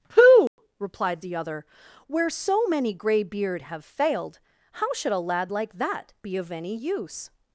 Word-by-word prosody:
'Pooh!' - - +9 0.2
replied 190 -3 -4
the 180 -2 -8
other, 160 -2 -7 0.4
'where 330 +3 0
so 405 +7 0
many 275 - -1
grey 215 +3 +1
beard 195 -3 -5
have 160 -2 -12
failed, 290 - -3 0.3
how 435 +3 -2
should 300 - -3
a 190 - 0
lad 175 +2 -3
like 210 0 -5
that - - -5
be 195 -3 -7
of 180 -2 -6
any 170 +6 -7
use?' 360 - -6
205 Hz, 165 wpm, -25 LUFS, -, 0.4 s, Pooh